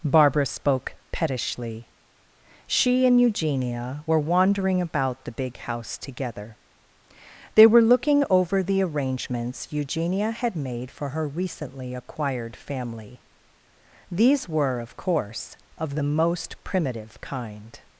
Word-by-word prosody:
Barbara 145 -2 +5
spoke 135 -1 -1 0.2
pettishly. 120 -6 -3 0.8
She 255 0 +3
and 245 -1 +6
Eugenia 135 - -1
were 160 0 +3
wandering 185 +3 +2
about 135 -6 -2
the 120 - -7
big 125 +1 -6
house 120 -2 -5
together. 120 -5 -8 1.0
They 220 0 +12
were 235 +1 +8
looking 255 +5 +5
over 185 0 +3
the 195 +1 +1
arrangements 130 -6 -3
Eugenia 165 +8 -1
had 235 -1 -2
made 130 -5 -5
for 145 0 -6
her 155 +2 -2
recently 140 -5 -6
acquired 125 -2 -5
family. 120 -4 -8 0.9
These 250 +6 +4
were, 140 -6 0
of 115 +1 -12
course, 125 - -2 0.2
of 155 -3 -4
the 150 - -1
most 165 +3 0
primitive 125 - -3
kind. 110 -4 -9
145 Hz, 120 wpm, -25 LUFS, 125-185 Hz, 1.0 s, They